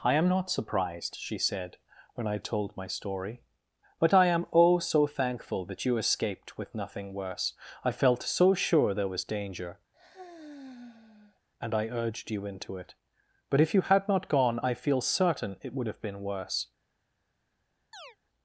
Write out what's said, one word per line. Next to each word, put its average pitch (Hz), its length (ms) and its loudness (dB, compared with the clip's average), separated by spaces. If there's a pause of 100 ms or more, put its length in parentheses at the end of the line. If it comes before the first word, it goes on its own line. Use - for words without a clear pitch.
'I 127 100 4
am 160 140 4
not 185 220 0
surprised,' 90 640 -2
she - 220 -6
said, 92 400 -4 (380)
when 113 100 -4
I 104 140 0
told 104 360 -4
my 95 120 -6
story, 98 560 -6 (560)
'but 165 160 4
I 185 100 8
am, 170 260 2
oh, 175 280 8
so 151 260 4
thankful 123 600 -4
that - 200 -8
you 123 120 4
escaped - 600 -2
with - 160 -8
nothing 98 400 -6
worse. 95 400 -4 (300)
I 127 80 2
felt 123 320 2
so 185 320 4
sure 123 400 2
there 98 120 0
was 92 160 -4
danger, 95 540 -6 (1800)
and 113 140 -4
I 110 120 0
urged 117 440 -4
you 101 160 -2
into 98 300 -8
it. - 180 -12 (560)
But 139 100 4
if - 140 2
you 190 60 6
had 196 260 4
not 196 220 0
gone, 123 320 2
I 127 140 -2
feel 131 260 0
certain 135 600 -2
it 127 100 -8
would 123 140 -2
have - 160 -6
been 101 180 -6
worse.' 98 460 -6 (1800)